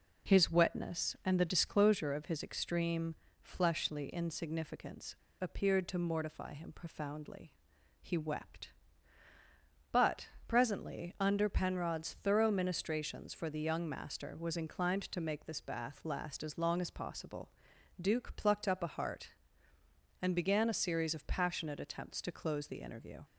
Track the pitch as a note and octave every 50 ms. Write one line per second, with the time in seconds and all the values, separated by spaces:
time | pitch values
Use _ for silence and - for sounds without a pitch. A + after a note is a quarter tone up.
0 | _ _ - _ _ - G3 F#3+ - F3 E3 E3+ E3+ - - - - - E3+ -
1 | - - - - - F#3 F#3 F3 F3+ E3 F3 - - - - G#3 G3+ G#3+ G#3 -
2 | - D3 C#3 D3+ D3+ - E3 D3+ - - - - - - F3 E3+ E3+ E3+ E3+ E3
3 | E3 E3 D#3+ - _ - _ _ _ - - - F3+ E3+ D#3+ - - - D3+ D3
4 | C#3+ A#2+ - E3+ E3+ E3 - - F3 D3+ D#3+ E3 D#3+ - D#3+ - - - - -
5 | - - - _ _ _ _ _ F#3 F3 - - G3 G3 F#3+ F#3+ F3+ - - F3
6 | F3 E3+ E3 D#3+ D#3 D#3 - - - - D3 C#3+ E3 D#3+ D3+ - - E3 - -
7 | D3+ C#3+ D3 D#3 D3+ - - - - D#3 _ _ _ _ _ _ _ _ _ _
8 | - - F3+ E3 D#3 D#3 C#3+ - - - - - - - - - - - _ _
9 | _ - - - - - - - - - - - - _ _ _ _ _ - A#3+
10 | A#3 E3 - - - - - - - - A3+ A#3+ B3+ A3 G#3 - - D#3+ - -
11 | - F3 - - G3 G3 G3+ G3+ G#3 G#3 - - F#3 F#3 F#3 F3+ F3 E3+ E3 D#3+
12 | D#3+ - - - - G3+ G3+ G#3+ A3 A3 G#3 F#3+ F3+ F#3 F3 - - - D#3 D#3
13 | D3+ - - C3 C3+ D3+ - - F3 D#3 C#3+ D3+ D3+ D#3 D#3+ E3+ E3+ D#3+ C3+ -
14 | - D3 - - - - - D#3+ E3 E3+ E3 E3+ D#3+ D#3 - - F3+ F3 F#3 G3
15 | F#3+ - - F3 E3 D#3+ D3+ - - - D#3 - - - C3+ A#2 A#2+ B2+ D3 -
16 | - D#3+ D3 C#3 - C#3+ - - - D#3 - - E3 E3+ E3+ F3+ F3+ - _ -
17 | C3 D2 - - - - - F2+ - - _ _ - - - - - - - -
18 | E3 F#3+ A3 B3 - - - - - G#3 G#3 - - G3+ F#3 - E3+ D#3 - -
19 | C3+ A#2+ G2 - - - - _ _ _ _ _ - _ - _ _ - _ _
20 | _ _ _ _ - F#3 F3 F3 D#3+ F#3 G3+ G#3 A3+ A#3 A3 - - F3+ E3 E3
21 | D#3+ D#3+ D#3+ D3+ - - - - F3+ F3 F3 - - D3+ D3 C#3+ D3 - - -
22 | - - - - - F#3+ - - - D#3+ D3+ D3 D3 - - - B2+ A#2+ - A2+
23 | - E2+ - - D3+ _ _